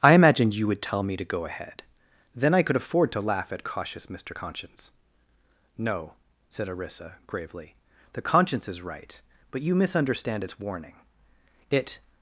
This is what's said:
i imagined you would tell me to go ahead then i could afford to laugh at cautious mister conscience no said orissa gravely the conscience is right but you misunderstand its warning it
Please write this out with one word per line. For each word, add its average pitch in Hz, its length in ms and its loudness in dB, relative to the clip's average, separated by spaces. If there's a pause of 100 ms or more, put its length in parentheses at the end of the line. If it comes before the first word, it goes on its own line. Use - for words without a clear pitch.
i 143 100 10
imagined 135 420 8
you 107 100 0
would 104 160 0
tell 101 220 -2
me 98 120 -4
to 90 100 -6
go 85 200 -4
ahead - 380 -12 (500)
then 143 220 2
i 185 80 4
could 151 120 0
afford 147 360 2
to 107 100 -4
laugh 101 320 -4
at - 100 -10
cautious - 460 -8
mister 90 240 -12
conscience - 640 -14 (840)
no 98 360 -4 (360)
said 101 200 -6
orissa 87 480 -10 (100)
gravely 82 480 -10 (380)
the - 80 -8
conscience 160 480 0
is 90 120 -8
right 85 400 -14 (300)
but 135 100 -6
you 170 140 0
misunderstand 135 720 0
its - 160 -10
warning 92 380 -10 (760)
it - 260 0 (240)